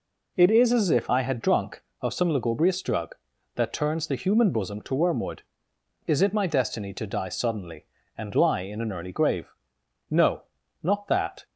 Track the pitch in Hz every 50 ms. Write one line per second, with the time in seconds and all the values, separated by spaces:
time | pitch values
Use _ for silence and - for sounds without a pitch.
0 | _ _ _ _ _ _ _ - 175 180 220 226 247 226 247 240 202 180 151 117
1 | - - 117 131 123 127 131 120 - 185 175 120 98 98 - - _ _ _ _
2 | - 120 - - 180 175 151 135 107 120 117 123 156 185 180 - - - 110 87
3 | 82 - - _ _ _ _ _ _ _ _ - 117 - - - 147 151 156 160
4 | - - 143 120 - 185 214 226 240 185 120 113 95 92 104 107 - - 135 135
5 | 165 180 156 120 98 87 85 - _ _ _ _ _ _ _ _ _ _ _ _
6 | _ - 151 135 185 202 175 208 202 165 - 139 117 - - 113 101 98 98 -
7 | 113 95 - 101 95 92 - - - 117 110 107 92 85 80 78 _ _ _ _
8 | _ _ _ - 110 104 98 135 170 160 127 95 92 98 104 107 117 110 95 87
9 | 85 92 92 - 156 143 107 87 80 - _ _ _ _ _ _ _ _ _ _
10 | _ _ 151 165 165 117 85 - - _ _ _ _ _ _ _ - 160 202 202
11 | - - 131 98 82 82 - - - _ _